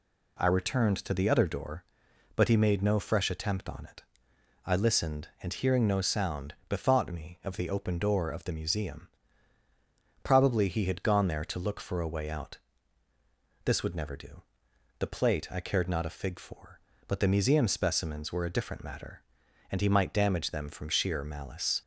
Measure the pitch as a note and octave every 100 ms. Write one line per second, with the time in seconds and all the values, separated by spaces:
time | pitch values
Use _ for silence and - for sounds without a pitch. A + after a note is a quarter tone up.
0 | _ _ _ - F2+ F#2 - C3 A2+ G2
1 | - F#2 G2 C#3 F2 C#2+ C#2+ D#2+ _ _
2 | _ _ _ - G#2+ A2 G#2+ G2+ G2+ G#2+
3 | - G#2 - F2 - F#2 - - D2+ -
4 | _ _ _ _ _ _ - F#2 A2+ -
5 | D#2+ D2+ - _ F#2 - C3 B2+ A2 G2
6 | F#2 G#2+ F#2 D2+ C#2 - _ G2 - C3
7 | D#2+ E2 E2 F2 F#2+ - E2+ E2 - F2
8 | G#2 G2+ E2 D#2 - D#2+ D#2 G#2 F#2+ C#2
9 | - _ _ _ _ _ _ _ _ _
10 | _ _ - C3+ C3+ A#2 G2+ A2 F#2 F2
11 | - G#2 F#2+ D2+ D#2 F#2 F#2+ - - F2+
12 | E2 D#2 D2+ D#2 C#2 - _ _ _ _
13 | _ _ _ _ _ _ - G2 G2+ F2
14 | C#2+ C#2+ - E2 _ _ _ _ _ _
15 | - - B2 F2 - F#2 - G2 E2+ E2+
16 | E2 - F#2+ F2+ - - - - _ _
17 | - F#2+ F#2+ G2 G2 D3+ A2+ - F2+ -
18 | E2 D2+ D2+ F2+ E2+ G2+ - - D#2 -
19 | - - _ _ _ _ _ F#2+ G2+ G2+
20 | F2 G#2 G2+ F2+ - D#2 D2 - D#2 -
21 | G2 D2+ C#2+ D2 C#2 D2 - -